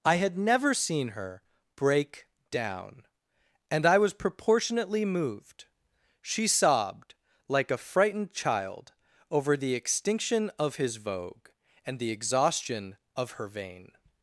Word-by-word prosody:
I 160 +1 +6
had 190 0 0
never 250 +8 +4
seen 150 - 0
her 95 -4 -11 0.3
break 145 +1 0 0.2
down, - - -6 0.7
and 155 +1 0
I 180 +4 +8
was 205 -2 +3
proportionately 220 +1 0
moved; 160 - -4 0.6
she 220 0 -2
sobbed, - - +3 0.3
like - - +1
a - - +1
frightened 205 0 +1
child, 95 0 -3 0.4
over 145 0 +2
the 135 -2 -2
extinction 215 - 0
of 150 -2 -1
his 130 -5 -2
vogue 95 -5 -9 0.4
and 130 0 -7
the 120 -2 -3
exhaustion 110 - 0 0.2
of 125 -1 -4
her 105 - -9
vein. 95 -3 -12
145 Hz, 125 wpm, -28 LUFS, -, 0.7 s, I